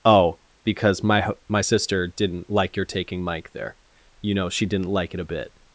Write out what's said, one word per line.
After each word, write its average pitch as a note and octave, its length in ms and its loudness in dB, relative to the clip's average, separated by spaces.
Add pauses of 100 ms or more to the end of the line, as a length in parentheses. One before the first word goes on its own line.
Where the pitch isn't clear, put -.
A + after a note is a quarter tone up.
"Oh, F#2+ 360 6 (240)
because G2+ 400 0
my G#2 280 2 (160)
my G#2 140 0
sister G2 480 0
didn't F2+ 420 -6
like G2+ 280 0
your F#2+ 100 -2
taking F#2 360 -6
Mike E2+ 300 -6
there, - 240 -10 (460)
you G#2 120 -2
know F#2+ 160 0
she - 160 -2
didn't F#2+ 240 -2
like F#2 240 -4
it F2 60 -8
a F2 40 -8
bit. D#2+ 340 -8 (180)